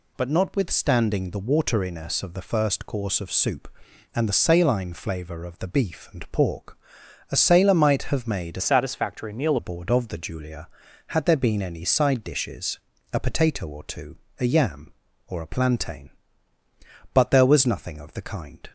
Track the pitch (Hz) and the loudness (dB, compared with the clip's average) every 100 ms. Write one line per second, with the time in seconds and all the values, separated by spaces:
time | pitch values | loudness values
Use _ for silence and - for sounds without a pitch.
0 | _ - 127 160 190 - 185 - - 123 | _ -6 0 2 2 -2 -2 -2 2 2
1 | 110 98 92 98 104 151 - 110 92 85 | 2 0 -2 -6 0 0 2 0 0 -6
2 | 80 - 90 92 - 110 107 - - 107 | -6 -6 -6 -10 -4 0 0 -2 -6 -4
3 | 98 - 95 - 117 80 - - - - | -2 -4 -4 -2 -2 -4 -10 -18 -20 -20
4 | _ - 110 - - 170 160 104 90 87 | _ -2 0 2 4 4 4 2 -2 -6
5 | - 92 87 85 87 85 90 143 101 - | -4 -4 -6 -8 -8 -8 -2 0 0 -6
6 | - 90 - - 123 69 - - _ - | -16 -12 -6 0 0 0 -12 -20 _ -20
7 | - - _ 147 - 175 202 180 147 139 | -20 -20 _ -2 4 6 6 6 4 4
8 | - 135 113 98 85 85 - 131 127 - | 2 0 0 -2 -4 -6 2 2 2 -4
9 | 107 - 110 107 156 135 - 87 87 123 | -6 -4 -10 -4 0 0 -2 -8 0 0
10 | 120 85 - 80 76 76 - - - - | 0 -8 -6 -8 -10 -12 -14 -20 -20 -20
11 | _ 165 147 151 123 104 92 85 85 - | _ 0 2 4 4 2 -2 -6 -4 2
12 | 143 127 85 - - 65 - - _ _ | 2 2 -2 -6 -8 -8 -8 -10 _ _
13 | _ - - - 160 - 78 73 - - | _ 0 2 4 2 2 -8 -8 -12 -12
14 | 73 - _ - 123 156 117 71 73 _ | -12 -16 _ -2 2 2 2 -2 -18 _
15 | _ _ _ 90 80 - 127 123 - 73 | _ _ _ -8 -4 0 2 2 -2 -8
16 | 69 _ _ _ _ _ _ _ - - | -14 _ _ _ _ _ _ _ -20 -20
17 | - 131 127 135 131 147 127 95 - 76 | 0 2 6 6 6 6 4 0 -6 -12
18 | 76 - - 95 76 67 - | -12 -12 -8 -8 -10 -14 -16